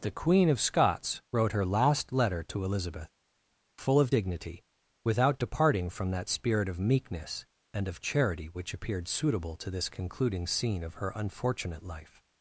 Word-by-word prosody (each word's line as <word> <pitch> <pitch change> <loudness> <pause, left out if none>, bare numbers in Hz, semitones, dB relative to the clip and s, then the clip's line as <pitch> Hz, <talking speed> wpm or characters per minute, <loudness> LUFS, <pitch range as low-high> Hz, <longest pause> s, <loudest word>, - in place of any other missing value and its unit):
The - - -2
queen 180 +1 +5
of 140 -6 +3
Scots - - +3
wrote 110 -3 +2
her 100 -2 +1
last 125 +10 +3
letter 115 -10 +2
to 100 -1 -5
Elizabeth; 85 -5 -4 0.7
full 135 +2 +4
of 140 -4 +3
dignity, 95 -8 -2 0.4
without 125 +4 +3
departing 120 - +2
from 95 +1 -4
that 90 -1 -4
spirit 105 -5 +1
of 90 -1 -7
meekness 100 -7 -1 0.3
and 100 -2 -3
of 90 - -8
charity 105 - 0
which 90 +2 -8
appeared 90 -6 -6
suitable 85 - -1
to 95 - -8
this 90 -1 -2
concluding 95 0 -3
scene 100 -1 0
of 80 +1 -9
her 95 -1 -4
unfortunate 105 -5 -4
life. 80 -3 -14
100 Hz, 165 wpm, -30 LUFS, 90-125 Hz, 0.7 s, queen